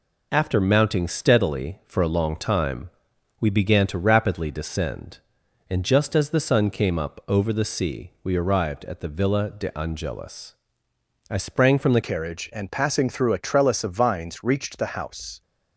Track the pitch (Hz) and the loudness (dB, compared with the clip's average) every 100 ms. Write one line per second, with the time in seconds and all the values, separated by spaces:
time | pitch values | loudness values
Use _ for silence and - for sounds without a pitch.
0 | _ _ _ 147 151 107 95 104 107 95 | _ _ _ 0 2 2 4 4 4 2
1 | 87 - - 120 90 67 69 92 _ - | -2 0 4 6 4 0 -6 -10 _ 0
2 | 82 85 78 78 - 98 73 62 78 _ | 2 2 0 -2 -2 0 0 -4 -10 _
3 | _ _ _ _ 110 101 95 104 98 92 | _ _ _ _ 0 2 4 4 2 0
4 | 98 110 110 90 78 73 - - 80 50 | 4 4 4 -2 -4 -6 -6 -4 -4 -4
5 | - - _ _ _ _ _ 92 90 131 | -14 -20 _ _ _ _ _ -4 2 2
6 | 147 156 147 160 - 120 104 - 101 82 | 2 -2 0 -2 2 2 2 0 0 0
7 | 73 - - 101 107 107 107 - 87 60 | -4 -8 0 0 2 -2 -2 -2 -4 -4
8 | - _ 98 90 87 98 80 71 - 85 | -12 _ -2 0 2 2 0 -4 -10 -8
9 | 85 76 98 104 104 104 98 - 82 78 | -8 -2 0 0 -2 -4 -8 -4 -4 -4
10 | 78 53 50 - - _ _ _ _ _ | -6 -8 -12 -16 -20 _ _ _ _ _
11 | _ _ _ 101 - - 131 139 143 120 | _ _ _ -6 -4 2 4 4 4 2
12 | - 90 82 85 - 110 98 - 143 - | 0 -4 -4 -8 -10 -10 -8 -4 -2 0
13 | 127 - 123 98 - 143 139 - 101 92 | -2 0 0 0 2 4 4 2 -4 0
14 | 120 92 85 - 117 135 - - 107 92 | 2 0 -6 -6 -2 -2 -4 -6 -6 -4
15 | 73 - - - _ _ _ | -10 -12 -16 -16 _ _ _